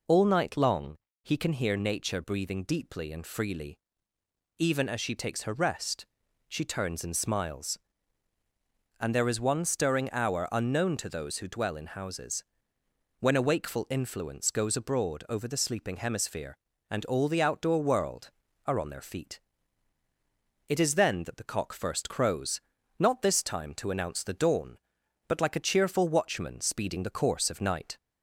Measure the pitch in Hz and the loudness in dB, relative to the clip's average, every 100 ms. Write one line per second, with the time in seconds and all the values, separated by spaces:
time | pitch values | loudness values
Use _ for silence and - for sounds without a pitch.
0 | - 170 202 185 - - 135 90 71 76 | 6 6 8 4 2 4 4 4 -2 -12
1 | _ _ - 147 170 135 117 101 104 104 | _ _ -2 0 0 2 2 2 0 0
2 | - 92 82 101 95 95 90 165 - 95 | -2 -4 -2 -2 -2 -4 -2 -4 -2 -8
3 | 80 80 85 - 104 85 73 69 _ _ | -6 -8 -8 -4 -2 -2 -8 -12 _ _
4 | _ _ _ _ _ _ 165 143 120 113 | _ _ _ _ _ _ 2 2 0 -2
5 | - 113 117 - - 113 175 - - - | -4 -4 -4 -4 -6 -2 -2 -2 -6 -6
6 | - _ _ _ _ - 147 - 95 82 | -10 _ _ _ _ -6 -4 -2 -2 -2
7 | 87 82 - 104 85 69 - - _ _ | -4 -4 0 0 -2 -6 -8 -8 _ _
8 | _ _ _ _ _ _ _ _ _ _ | _ _ _ _ _ _ _ _ _ _
9 | 113 120 120 113 127 147 170 - 139 131 | 0 2 2 2 0 0 -2 0 2 2
10 | 135 123 113 87 87 117 120 143 185 151 | 0 0 0 0 0 0 2 2 2 0
11 | 92 82 73 - 95 113 107 76 80 98 | -4 -6 -6 -6 -8 -2 -2 -4 -10 -8
12 | 95 - 62 - _ _ _ _ _ _ | -8 -8 -8 -8 _ _ _ _ _ _
13 | _ _ 127 139 127 170 - 120 - 131 | _ _ 4 4 4 2 0 -6 -2 -2
14 | 127 104 78 69 - - 107 113 110 135 | -2 -4 -8 -4 -2 0 0 0 0 0
15 | 95 76 - 113 117 135 - 113 - 90 | 0 -4 -4 -4 -2 -2 -2 -2 -6 -4
16 | 117 107 - 80 69 - _ _ _ 107 | -2 -2 -2 -4 -8 -12 _ _ _ -6
17 | - 127 147 165 151 - 160 165 143 117 | 0 2 2 4 2 2 2 2 4 2
18 | 73 62 - _ _ _ - 127 73 67 | 2 -6 -16 _ _ _ -2 0 -2 -8
19 | - 95 - - _ _ _ _ _ _ | -10 -12 -10 -18 _ _ _ _ _ _
20 | _ _ _ _ _ _ _ 143 156 151 | _ _ _ _ _ _ _ 2 4 6
21 | 185 92 82 - - 107 - - 90 78 | 4 2 -4 -10 -4 -2 -2 -4 -2 -2
22 | - - 120 78 67 - _ _ _ _ | -6 2 2 2 -4 -6 _ _ _ _
23 | 202 254 196 - - 87 76 69 101 95 | 2 4 2 2 0 -6 -6 -6 -2 -2
24 | 87 - - 90 165 120 65 60 _ _ | -2 -4 -6 2 2 2 -2 -18 _ _
25 | _ _ _ 160 156 160 - 190 190 185 | _ _ _ 0 0 0 2 4 4 4
26 | 175 160 - - 78 62 - - 101 85 | 4 4 2 -4 -6 -2 -4 -2 -4 -2
27 | 92 - 135 80 - - 98 87 - - | -4 0 0 2 -2 -2 -2 -2 -6 -16
28 | _ _ | _ _